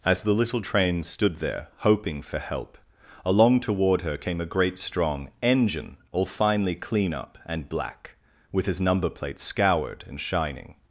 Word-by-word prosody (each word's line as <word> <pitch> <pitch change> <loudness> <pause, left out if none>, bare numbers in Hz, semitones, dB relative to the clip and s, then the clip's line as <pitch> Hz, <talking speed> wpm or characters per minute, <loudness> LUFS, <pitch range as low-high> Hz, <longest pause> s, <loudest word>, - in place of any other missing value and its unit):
As 95 0 +4
the 105 -1 +3
little 120 +2 0
Train 90 -4 +1
stood - - +2
there, - - -5
hoping 105 -9 +1
for - - -6
help, - - -8 0.4
along 110 +7 +6
toward 95 -5 +1
her 80 -4 -4
came 85 +1 -4
a 85 - -5
great 95 +1 +1
strong 75 -7 -1
Engine, 120 -3 +2
all 95 +2 0
finely 105 -1 +1
clean 95 0 -1
up 70 - -9
and 80 -3 -6
black, - - -7 0.4
with 95 -1 0
his 95 -1 0
number 95 0 +2
plate - - -8
scoured - - +3
and 70 - -12
shining. 80 -4 -3
95 Hz, 165 wpm, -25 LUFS, 85-105 Hz, 0.4 s, along